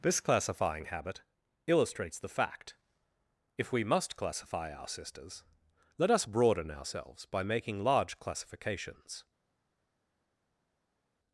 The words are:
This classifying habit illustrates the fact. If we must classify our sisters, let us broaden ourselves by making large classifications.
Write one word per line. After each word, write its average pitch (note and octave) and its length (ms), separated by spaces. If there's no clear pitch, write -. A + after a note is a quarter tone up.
This - 180
classifying F2+ 640
habit F2 360
illustrates B2+ 500
the - 120
fact. - 460
If A#2 120
we A#2+ 120
must D3 340
classify E2 560
our C2+ 140
sisters, - 560
let F#3 120
us A#2 140
broaden G#2+ 480
ourselves C#2 560
by F#2+ 160
making G#2 420
large A2+ 360
classifications. - 1040